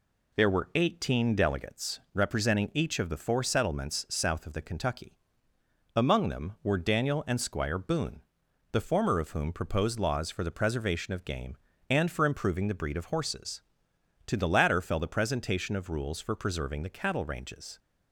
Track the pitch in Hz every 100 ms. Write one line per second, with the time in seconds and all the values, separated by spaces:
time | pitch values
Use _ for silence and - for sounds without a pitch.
0 | _ _ _ - 107 95 - 151 175 -
1 | - 123 117 104 80 69 - - - -
2 | _ 95 101 113 113 104 104 147 160 -
3 | 92 78 - 123 127 139 107 71 69 -
4 | - - 90 78 87 78 - 80 131 -
5 | - _ _ _ _ _ _ _ _ -
6 | 131 220 135 64 80 - 104 98 85 107
7 | 135 143 - 123 - - 71 90 - 165
8 | 87 - _ _ _ _ _ 110 - 180
9 | 220 90 78 80 76 82 90 101 110 117
10 | 87 73 80 - 82 - 107 120 110 85
11 | - 92 - 65 64 - _ _ _ 135
12 | 170 - 151 - 101 85 101 95 76 78
13 | - 160 151 - - - _ _ _ _
14 | _ _ - 110 87 101 170 90 - 82
15 | 80 - 110 127 - 92 - 98 90 78
16 | 71 80 - 107 104 85 69 73 87 -
17 | 196 165 76 62 62 - - - _ _
18 | _